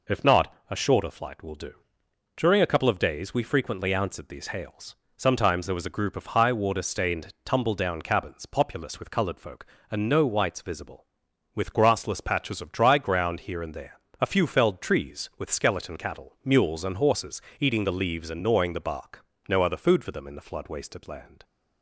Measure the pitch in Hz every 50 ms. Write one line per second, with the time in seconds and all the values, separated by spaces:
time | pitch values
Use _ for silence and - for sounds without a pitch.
0 | _ - 101 - - 139 127 95 73 - - _ _ _ 101 - - - 135 107
1 | 90 78 - - - 69 71 - - 80 76 73 80 69 - _ _ _ _ _
2 | _ _ _ _ _ _ _ - - 170 196 208 180 - - 139 131 123 104 -
3 | - 87 78 73 92 - - 123 110 - - 139 - - 110 92 92 95 95 95
4 | 98 92 - - - _ - 71 - - - 95 80 - _ _ - - - _
5 | _ _ _ _ - 131 127 120 110 95 87 90 87 95 92 87 80 87 - -
6 | 104 95 - - - - - 113 117 123 127 110 101 98 92 92 90 - - -
7 | 92 87 85 82 80 - - _ _ - 135 131 120 117 104 92 92 90 85 80
8 | - - 107 98 - - - _ - _ - - 117 - - 85 78 73 - -
9 | - - - - 107 87 80 _ - 85 65 _ - _ - _ _ _ 110 104
10 | 104 113 139 160 156 127 104 107 98 87 - - - - 82 82 - - 65 -
11 | _ _ _ _ _ _ _ _ _ _ _ 107 98 - - - 110 113 113 107
12 | - 113 95 - _ - 107 90 - - 101 - 87 80 - - 113 123 139 147
13 | 127 101 92 90 87 87 85 85 - - 90 85 85 82 78 78 71 - - _
14 | _ _ - _ - - - 196 175 127 - 135 120 110 95 - - - 202 135
15 | 76 67 - - - - _ _ - - - - - 127 101 87 - - 82 -
16 | - 101 - - - - _ _ _ 135 135 131 101 78 80 80 87 95 92 101
17 | 139 147 123 - - 73 - - - - - _ 143 135 113 107 101 95 90 92
18 | 98 87 82 82 80 80 82 85 92 113 117 98 90 87 85 85 - 80 73 65
19 | - _ - - _ _ _ _ _ - 98 95 90 87 80 - - 180 185 156
20 | - - - 73 69 69 71 73 - - - 76 73 - 82 73 69 - - 90
21 | - - 73 67 - - - _ - _ _ _ _ _ _ _